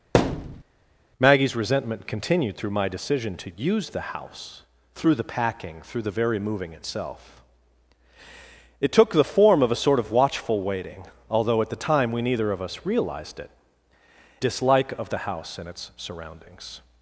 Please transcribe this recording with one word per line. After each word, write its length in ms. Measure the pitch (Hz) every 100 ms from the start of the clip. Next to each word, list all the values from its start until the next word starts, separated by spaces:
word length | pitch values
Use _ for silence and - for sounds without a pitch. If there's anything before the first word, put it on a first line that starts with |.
| _ - - - - - - _ _ _ _ _
Maggie's 360 | 131 139 131
resentment 520 | 117 104 135 120 110 -
continued 500 | 104 - 175 120 -
through 140 | 107
my 180 | 104 98
decision 480 | 90 - 143 113 87
to 160 | 101
use 360 | 87 143 220 160
the 200 | - -
house, 520 | 73 67 - - - _ _ _
through 200 | - 165
the 80 | 113
packing, 580 | 110 - 117 - 87 80
through 200 | - 120
the 100 | 107
very 300 | 98 117 107
moving 320 | 104 104 85
itself. 680 | 78 - 110 80 - - - _ _ _ _ _ _ _ - - - - - - _
It 100 | 139
took 200 | - 220
the 120 | 156
form 400 | 135 - 214 170
of 80 | 123
a 60 | 117
sort 240 | 147 139
of 100 | 107
watchful 500 | 113 139 - - 107
waiting, 440 | 95 95 85 87 95 - _
although 300 | 110 113 113
at 80 | 107
the 80 | 113
time 340 | - 151 120
we 100 | 117
neither 300 | 120 123 107
of 100 | 92
us 240 | 92 -
realized 540 | 180 233 95 73 76 -
it, 100 | - _ _ _ _ _ _ _ _ _
dislike 520 | 123 - 131 135 135
of 180 | - 110
the 80 | 107
house 400 | - 85 87 -
and 100 | 85
its 220 | 87 - -
surroundings. 840 | - 85 80 78 82 95 - - _ _